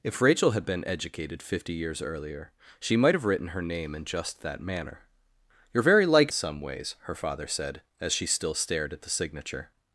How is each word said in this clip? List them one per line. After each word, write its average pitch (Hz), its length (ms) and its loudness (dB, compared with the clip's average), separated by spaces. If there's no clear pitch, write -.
If - 180 -2
Rachel 147 300 6
had 107 140 -2
been 90 220 -2
educated 80 560 -6
fifty - 300 -4
years 80 280 -4
earlier, 76 500 -8
she - 180 2
might 139 180 6
have 165 120 -2
written 92 240 2
her 90 120 -4
name 82 340 -4
in 76 100 -8
just - 360 -6
that 73 200 -8
manner. 90 400 -6
"You're 120 100 4
very 190 220 8
like 156 260 6
some 76 320 -4
ways," 69 400 -8
her 82 140 -6
father 73 320 -4
said, 71 340 -4
as 92 120 -2
she - 140 0
still 80 280 0
stared 76 380 -2
at 76 100 -12
the - 80 -16
signature. 73 600 -6